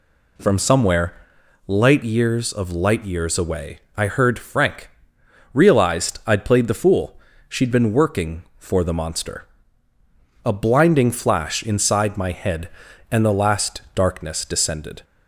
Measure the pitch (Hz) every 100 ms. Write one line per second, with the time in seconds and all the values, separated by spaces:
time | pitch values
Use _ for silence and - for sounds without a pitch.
0 | _ _ _ _ 104 98 - 135 104 87
1 | 85 - - _ _ _ - 98 123 147
2 | 117 110 117 117 117 104 90 85 95 113
3 | 101 87 82 - 82 78 71 71 _ -
4 | 104 - 123 113 - 135 135 - - _
5 | _ _ _ _ _ 123 202 127 87 85
6 | - - - 104 - 127 117 110 180 135
7 | - - _ _ _ - 127 120 113 113
8 | 156 - 80 82 - _ - 95 87 82
9 | 80 80 - - - _ _ _ _ _
10 | _ _ _ _ 120 101 113 127 170 151
11 | 120 113 123 92 78 - 113 101 - 104
12 | 107 98 92 87 101 80 82 - - -
13 | - 117 110 101 104 104 - - - -
14 | 92 - 78 - - 85 - 78 76 50
15 | _ _